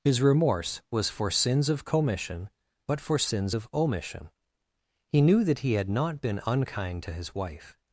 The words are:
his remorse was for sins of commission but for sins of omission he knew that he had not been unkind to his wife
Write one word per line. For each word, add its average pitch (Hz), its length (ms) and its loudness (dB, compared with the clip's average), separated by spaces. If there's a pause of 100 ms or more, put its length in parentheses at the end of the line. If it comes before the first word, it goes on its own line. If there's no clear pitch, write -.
his 127 180 4
remorse 139 680 2
was 107 200 0
for 104 200 -2
sins 131 380 2
of 147 180 -2
commission 101 640 -2 (380)
but 143 140 -4
for 151 180 0
sins 98 360 0
of 113 200 -4
omission 117 560 -4 (800)
he 147 120 4
knew 190 240 6
that 156 140 2
he 131 140 0
had 98 160 0
not 143 320 -2
been 104 240 -2
unkind 101 600 -2
to 85 80 -8
his 85 200 -10
wife 87 460 -10 (140)